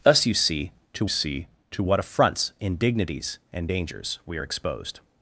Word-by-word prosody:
Thus 145 -2 +9
you 115 - +3
see 80 -6 +3 0.2
to - - -1
see 70 -3 0 0.2
to 100 - -2
what 95 +1 +3
affronts, 100 - +3
indignities, 105 +1 -1
and 85 -2 -5
dangers 85 -9 -3
we - - -7
exposed. - - -5
95 Hz, 150 wpm, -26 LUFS, 80-105 Hz, 0.2 s, Thus